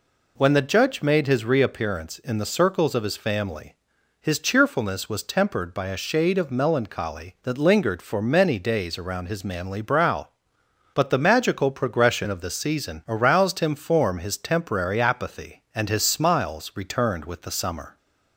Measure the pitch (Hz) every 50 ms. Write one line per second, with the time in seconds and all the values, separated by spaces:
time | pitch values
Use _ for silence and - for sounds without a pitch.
0 | _ _ _ _ _ _ _ - 135 139 143 143 135 139 - 214 254 262 - -
1 | 147 143 147 156 135 135 135 117 110 113 131 135 131 117 - - 117 104 98 82
2 | 80 - - - - - 113 107 104 - - - 175 190 185 - 165 131 - 120
3 | 107 104 - - - 113 104 104 101 95 78 76 76 76 _ _ _ _ _ _
4 | _ _ _ _ _ 156 156 - - - - 262 285 277 - - 113 98 95 95
5 | - - 110 101 - - - 190 196 202 - 101 87 87 87 98 92 95 95 -
6 | - - - 156 160 180 190 190 170 139 127 127 139 160 165 135 110 - - -
7 | 85 80 76 76 82 92 _ _ _ 127 123 131 147 170 208 214 156 110 90 85
8 | - - - 101 104 117 143 175 196 175 127 98 90 117 113 107 92 85 - -
9 | 85 92 92 90 90 90 110 95 - 101 90 87 92 95 95 104 113 - 139 156
10 | 170 156 110 76 76 _ _ _ _ _ _ _ _ _ _ _ _ _ _ 151
11 | 139 - - 127 143 180 226 254 240 190 - - 147 135 135 - - 123 107 120
12 | 120 120 - - - 107 98 87 92 90 - - - 147 156 147 - - 78 80
13 | - - 113 107 117 131 151 185 196 180 175 - 170 151 147 - - - 165 160
14 | 131 98 90 87 87 101 - - - - 165 170 165 - 110 95 90 90 101 113
15 | 120 120 123 - 98 82 - - - - - _ _ _ _ 113 107 101 107 104
16 | - - - - 156 170 175 147 101 76 78 78 - - _ 104 95 - - 127
17 | 120 113 95 82 76 87 87 - - 90 - - - 92 82 78 69 - _ _
18 | _ _ _ _ _ _ _